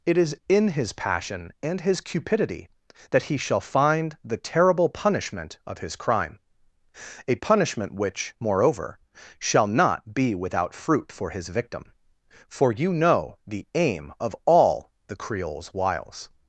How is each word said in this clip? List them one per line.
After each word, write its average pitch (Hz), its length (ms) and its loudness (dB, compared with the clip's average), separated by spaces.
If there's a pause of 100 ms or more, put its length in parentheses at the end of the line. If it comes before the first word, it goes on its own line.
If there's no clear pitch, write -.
It 170 120 2
is 160 180 2 (140)
in 208 200 4
his 139 240 -2
passion 87 680 -4
and 170 200 -4
his 175 200 0
cupidity 156 680 -2 (400)
that 131 140 4
he 147 140 -2
shall 110 220 0
find 156 640 0
the 113 140 -6
terrible 175 520 4
punishment 107 760 -4
of - 140 -10
his - 160 -8
crime, 101 440 -2 (880)
a 127 80 2
punishment 143 580 0
which, 98 460 -6
moreover, 104 600 0 (400)
shall 117 280 2
not 110 460 0
be 131 220 0
without 90 380 -4
fruit - 380 -2
for 92 200 -8
his 92 180 -8
victim, - 420 -8 (560)
for 127 240 2
you 165 220 -2
know 151 520 2
the 104 300 -8
aim 95 440 -2
of 113 160 -4 (100)
all 135 460 4 (160)
the 104 100 -10
Creole's 87 560 -8
wiles." 92 560 -4 (200)